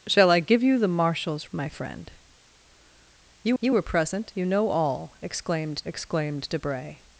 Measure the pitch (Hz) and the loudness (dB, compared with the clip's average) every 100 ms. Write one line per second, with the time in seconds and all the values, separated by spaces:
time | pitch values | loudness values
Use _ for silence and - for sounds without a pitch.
0 | - - 185 175 160 233 262 262 202 175 | 2 6 6 6 4 4 4 4 2 2
1 | 165 160 - 151 - 160 135 - - - | 0 0 -4 -6 -6 -6 -6 -8 -10 -10
2 | - - _ _ _ _ _ _ _ _ | -16 -20 _ _ _ _ _ _ _ _
3 | _ _ _ _ 214 254 247 233 - 175 | _ _ _ _ -2 0 2 2 2 0
4 | 160 196 226 190 180 196 214 165 156 143 | 0 -4 -6 -4 0 0 2 0 0 -2
5 | 160 - 170 - - 165 156 147 - - | -8 -12 -10 -8 -4 -4 -4 -6 -8 -12
6 | - 165 151 143 - 160 147 131 151 147 | -4 -2 -2 -4 -4 -4 -4 -6 -8 -16
7 | - | -20